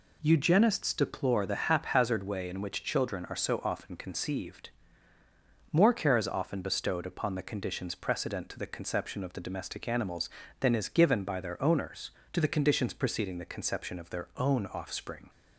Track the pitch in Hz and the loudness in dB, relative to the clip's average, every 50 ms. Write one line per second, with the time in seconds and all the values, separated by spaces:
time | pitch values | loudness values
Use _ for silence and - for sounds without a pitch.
0 | _ _ _ _ 147 151 165 147 - - 170 202 226 226 196 - - - - - | _ _ _ _ 4 4 6 6 6 6 6 6 6 4 2 0 -4 -6 0 0
1 | 143 - - - - 131 120 107 101 90 101 - - - 165 156 - - - 135 | 0 0 0 0 2 4 4 4 2 0 -2 -2 2 2 2 2 2 2 4 4
2 | 123 117 117 101 101 98 101 95 92 90 90 95 101 101 - - - - - 143 | 4 4 2 0 0 -2 -2 -2 -2 -4 -4 -4 -4 -4 -4 -6 -6 0 0 2
3 | 131 113 104 90 90 - - - - - 120 - - 107 92 - - - 92 - | 2 2 -2 -6 -4 -6 -4 -4 0 0 0 0 0 -2 -2 -2 -6 -12 -10 -8
4 | - 95 87 - - - 147 127 90 85 - - - - _ _ - - - _ | -8 -8 -6 -4 -2 -2 -2 -2 -2 -6 -10 -14 -20 -20 _ _ -20 -20 -20 _
5 | _ - _ _ _ _ _ _ _ _ - _ - - - 151 190 240 233 - | _ -20 _ _ _ _ _ _ _ _ -20 _ -10 0 4 6 6 6 6 4
6 | - 151 127 117 98 98 - 95 92 - - 98 90 98 - - - 104 92 87 | 4 4 4 4 2 0 -2 -4 -4 -4 -6 -4 -4 -2 -4 -2 -2 -2 -2 -2
7 | 85 92 - - - 104 95 92 - - 113 101 95 95 - - 95 87 - _ | -4 -6 -6 -4 -4 -2 -2 -4 -6 -6 -6 -4 -4 -4 -6 -6 -6 -8 -8 _
8 | - - - - - - 104 92 87 - - - 104 - - - 95 - - 104 | -2 -2 -2 -2 -2 -4 -4 -6 -6 -8 -8 -10 -8 -8 -8 -10 -6 -2 -2 -2
9 | 95 - - 104 95 90 - 92 87 92 95 95 - - - 101 - 120 117 123 | -2 -2 -6 -6 -6 -6 -6 -8 -6 -6 -6 -6 -6 -8 -10 -8 -4 -2 -2 -2
10 | 113 92 87 85 - - - - - - - _ - 123 120 113 98 - _ - | -2 -2 -4 -6 -8 -8 -10 -16 -18 -20 -6 _ 2 2 2 2 -2 0 _ 4
11 | 165 143 131 104 95 101 95 92 90 87 87 - 131 151 170 139 85 78 - - | 6 6 4 0 0 -2 -4 -4 -4 -6 -4 0 2 2 2 2 0 -4 -10 -14
12 | - - _ - - - - 170 156 147 - 156 143 147 135 - 139 107 - - | -14 -16 _ -20 -20 -4 -2 0 0 2 2 4 4 4 4 4 0 -2 0 0
13 | - 117 - - 107 95 90 87 85 _ - - - - 98 95 - - 92 87 | -2 0 0 -2 -2 -2 -4 -6 -8 _ -8 -6 -4 -4 -4 -4 -4 -6 -8 -8
14 | 82 - - 90 85 - - - 131 139 139 123 101 92 - 87 82 - - - | -8 -6 -6 -8 -8 -8 -4 -2 2 2 2 2 0 -2 -6 -8 -6 -6 -10 -10
15 | - - 80 - - - _ _ _ _ _ | -8 -8 -10 -10 -12 -20 _ _ _ _ _